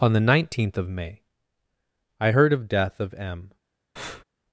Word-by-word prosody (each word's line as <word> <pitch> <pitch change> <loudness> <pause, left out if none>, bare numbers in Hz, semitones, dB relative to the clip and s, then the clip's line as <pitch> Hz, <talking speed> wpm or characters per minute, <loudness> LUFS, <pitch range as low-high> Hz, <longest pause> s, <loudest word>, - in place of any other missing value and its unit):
On 120 -2 +4
the 110 - +4
nineteenth 120 -4 +1
of 90 -1 -5
May, 90 +2 -10 1.0
I 110 0 +2
heard 145 +6 +5
of 120 -7 -1
death 95 +1 -2
of 100 -2 -6
M. 95 -1 -11
105 Hz, 145 wpm, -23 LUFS, 95-120 Hz, 1.0 s, heard